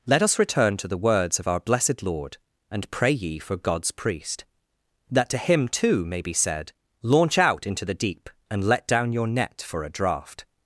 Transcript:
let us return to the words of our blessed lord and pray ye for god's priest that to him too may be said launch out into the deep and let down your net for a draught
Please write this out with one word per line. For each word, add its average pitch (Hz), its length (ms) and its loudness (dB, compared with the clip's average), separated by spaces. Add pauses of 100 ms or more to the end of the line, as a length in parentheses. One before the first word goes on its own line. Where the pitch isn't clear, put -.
let 139 160 4
us - 160 2
return 104 380 4
to 98 100 -8
the 92 100 -4
words 95 420 2
of 90 80 -4
our 90 120 0
blessed 120 420 0
lord 80 360 -6 (340)
and 104 180 -6
pray 123 220 0
ye 90 260 -4
for 95 180 -6
god's 87 360 -2
priest - 540 -8 (680)
that 127 180 2
to 135 80 -2
him 151 300 2
too 135 380 0
may 90 160 -6
be 87 120 -8
said 78 380 -2 (320)
launch 147 340 4
out 156 300 2
into 98 180 -4
the 95 80 -4
deep 90 360 -4 (200)
and 101 140 -2
let 113 240 0
down 117 260 0
your 117 140 -2
net 117 380 -4
for 80 180 -8
a 76 60 -10
draught 80 560 -4 (200)